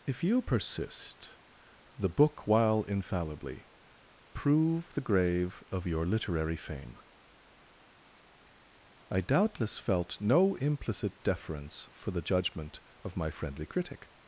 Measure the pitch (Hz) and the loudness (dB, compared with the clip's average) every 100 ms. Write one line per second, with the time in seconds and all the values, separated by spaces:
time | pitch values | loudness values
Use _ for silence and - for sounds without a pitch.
0 | - 127 175 247 - 123 - - 73 - | -4 0 2 2 2 0 0 -2 -2 -4
1 | - - - - - - - - - - | -6 -8 -12 -14 -20 -20 -20 -20 -20 -2
2 | 95 85 151 - - 110 113 110 - 98 | -2 4 4 2 2 4 4 2 0 -4
3 | - 92 80 76 69 67 - - - - | -2 -4 -4 -6 -8 -10 -14 -20 -20 -20
4 | - - - - 143 151 160 165 - - | -20 -20 -14 -4 2 4 4 0 -2 -6
5 | 127 95 90 87 90 - - 95 87 80 | 2 4 4 2 0 -4 -6 -4 0 0
6 | 82 110 - 82 80 82 - 69 62 - | 0 0 0 0 0 -4 -6 -10 -10 -16
7 | - - - - - - - - - - | -20 -20 -20 -20 -20 -20 -20 -20 -20 -20
8 | - - - - - - - - - - | -20 -20 -20 -20 -20 -20 -20 -20 -20 -20
9 | - 98 90 143 220 - 110 - - 107 | -2 -2 2 2 2 0 -4 -2 0 0
10 | 87 - 104 143 196 - 147 147 - - | 0 -2 2 4 4 2 -2 -2 -4 -2
11 | 101 - 104 90 - 76 73 - - - | -4 -2 -2 0 -4 -8 -6 -8 -10 -8
12 | - 90 - 92 90 85 76 - - - | -4 -4 2 2 2 -4 -10 -12 -20 -12
13 | 98 90 78 - 78 69 78 185 175 - | -8 -2 -4 -2 -6 -6 -4 -4 -4 -10
14 | - - | -16 -20